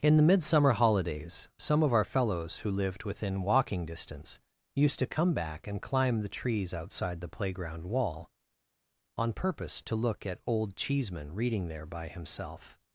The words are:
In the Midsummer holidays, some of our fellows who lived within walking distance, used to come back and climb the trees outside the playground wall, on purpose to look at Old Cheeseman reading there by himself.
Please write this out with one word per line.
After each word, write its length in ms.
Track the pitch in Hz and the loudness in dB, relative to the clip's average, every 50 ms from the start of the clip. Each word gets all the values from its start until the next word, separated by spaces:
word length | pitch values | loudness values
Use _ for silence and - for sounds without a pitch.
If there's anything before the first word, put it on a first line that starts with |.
| - | 6
In 140 | 151 156 | 8 8
the 60 | 156 151 | 8 8
Midsummer 480 | 156 190 190 151 - - 151 147 139 | 8 6 4 4 4 4 6 6 6
holidays, 760 | 117 107 120 113 107 98 85 87 76 76 76 87 - - - - _ - | 4 6 4 4 4 4 2 0 -4 -6 -8 -10 -10 -12 -12 -14 _ -10
some 240 | - - 151 156 160 | -2 2 2 4 4
of 100 | 139 120 | 4 4
our 120 | 110 - | 2 2
fellows 560 | - - 135 123 110 92 85 82 85 - - | 2 0 0 2 2 0 -2 -2 -6 -8 -4
who 100 | - 107 | -2 -2
lived 320 | 98 101 98 95 95 - - | 0 2 0 0 -2 -4 -6
within 400 | 104 98 - 107 98 95 98 92 | -6 -4 -2 -2 -2 -2 0 0
walking 420 | 95 110 131 - - 104 90 85 | 2 2 2 2 2 -2 -4 -4
distance, 540 | 80 80 - - - 80 73 76 - - - _ _ _ _ _ _ _ | -4 -6 -8 -8 -8 -10 -10 -10 -12 -14 -14 _ _ _ _ _ _ _
used 240 | 139 147 143 - | 2 2 2 4
to 80 | - 127 | 0 -2
come 300 | - - - 170 185 151 | -2 0 0 2 2 2
back 320 | 98 82 78 78 76 - | 0 -2 -4 -6 -8 -8
and 120 | 104 101 95 | -6 -6 -6
climb 420 | - - - 131 131 127 120 110 | -4 -2 0 2 2 2 2 0
the 140 | 104 98 - | -2 -4 -6
trees 380 | - - 127 113 104 95 87 90 | -4 -2 -2 0 0 -2 -2 -4
outside 480 | 82 85 92 - - 104 90 87 85 | -6 -6 -4 -4 -2 -2 -2 -4 -4
the 60 | 87 | -8
playground 580 | 82 - - 104 95 92 95 87 82 82 82 82 | -10 -4 -4 -4 -2 -2 -4 -6 -6 -6 -6 -6
wall, 460 | 90 110 131 120 90 78 80 82 _ _ _ _ _ _ _ _ _ _ _ _ _ _ _ _ _ _ | -2 -2 0 0 0 -2 -6 -12 _ _ _ _ _ _ _ _ _ _ _ _ _ _ _ _ _ _
on 160 | - 113 117 | -2 -2 -2
purpose 480 | 110 - - 190 - - 90 78 - - - | 0 0 -2 -2 -2 -2 -6 -6 -6 -6 -4
to 120 | - 120 | -2 -2
look 300 | 110 117 120 104 _ - | 0 2 0 -2 _ -4
at 140 | 98 90 - _ | -6 -6 -4 _
Old 300 | - 117 110 110 101 98 | -2 0 0 0 -2 -4
Cheeseman 600 | - - - 139 143 123 101 90 80 73 73 80 | -6 -2 -2 0 -2 0 -2 -4 -6 -6 -6 -4
reading 340 | 101 120 123 113 101 90 82 | -2 0 0 0 0 -2 -2
there 160 | 80 78 78 | -6 -8 -8
by 240 | 87 90 82 82 82 | -8 -8 -8 -8 -8
himself. 680 | - 92 82 - - - 92 80 78 - - - - _ _ _ | -8 -8 -6 -6 -6 -6 -6 -8 -10 -12 -16 -20 -20 _ _ _